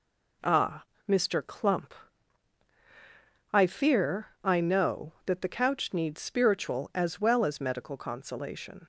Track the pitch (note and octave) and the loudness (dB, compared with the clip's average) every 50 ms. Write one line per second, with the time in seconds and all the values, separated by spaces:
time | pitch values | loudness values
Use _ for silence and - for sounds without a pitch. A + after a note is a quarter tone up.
0 | _ _ _ _ _ _ _ _ - - E3+ D3+ A#2+ - D3+ D3+ - _ _ _ | _ _ _ _ _ _ _ _ 0 4 4 4 4 2 -2 -12 -18 _ _ _
1 | _ - G3 F#3 - - - D#3 - - - - - G3+ F#3+ - C#3 - - - | _ 2 2 2 2 0 -2 -2 -2 -4 -10 0 0 2 2 0 -2 -10 -20 -20
2 | - _ _ _ _ _ _ _ _ _ _ _ _ _ _ _ _ _ - - | -20 _ _ _ _ _ _ _ _ _ _ _ _ _ _ _ _ _ -20 -20
3 | - - - - _ _ _ _ _ _ - G#3 F#3+ F3+ - - C#4+ D#4 C#4+ G#3+ | -20 -20 -20 -20 _ _ _ _ _ _ 4 4 4 4 2 0 2 4 4 4
4 | D#3+ C3+ E3+ G#3+ A3 - _ _ - F#3+ F3+ F3 E3+ E3+ F#3 G3 E3+ C3 G2+ - | 2 0 -2 -6 -8 -12 _ _ 0 2 2 2 2 2 2 2 2 0 0 -4
5 | - D#3+ _ _ _ - F3+ F3+ - - - - B3+ C4 C#4 - - - - F3 | -8 -12 _ _ _ -4 -4 -2 -4 -8 -2 0 0 0 0 -2 -6 -4 -4 -2
6 | E3 D#3 D#3 - - - _ B3 B3 A3 G3 - - - B2+ B2+ C#3 - _ F#3 | -2 -4 -6 -8 -14 -6 _ 2 2 2 2 0 -2 -4 -4 -4 -6 -6 _ -2
7 | F3 E3+ - - G3+ A3 A#3+ B3 G#3 D3 D3 - C#3 C3 B2+ B2 - - C#3+ C3 | -2 -2 -2 0 0 2 2 2 2 0 -2 -2 -4 -2 -2 -4 -6 -10 -12 -8
8 | - C3 A#2+ B2+ C3 - B2+ B2+ C#3+ C#3 - - - - - - E3 | -6 -8 -8 -8 -8 -10 -10 -8 -8 -10 -10 -12 -12 -14 -16 -18 -18